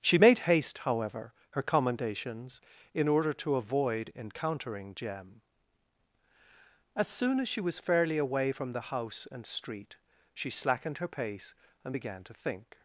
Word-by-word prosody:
She 175 - +7
made 230 +6 +11
haste, 165 -3 +3
however, 115 -2 -3 0.2
her 140 - -2
commendations, 125 -3 -1 0.3
in 150 -1 +2
order 155 0 +4
to 145 -1 0
avoid 120 -2 -1
encountering 115 -5 -5
Jem. 100 +3 -9 1.5
As 210 - +2
soon 260 +1 +2
as 260 - -1
she 220 - -1
was 175 -4 0
fairly 170 -3 +3
away 135 -1 +1
from 135 -2 -4
the 120 -1 -4
house 115 -2 -5
and 120 -4 -11
street, 105 -4 -7 0.4
she - - -4
slackened 135 +4 0
her 175 0 -3
pace, 105 - -6 0.3
and 130 - -7
began 100 -8 -7
to - - -16
think. - - -6
130 Hz, 150 wpm, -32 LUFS, 110-155 Hz, 1.5 s, made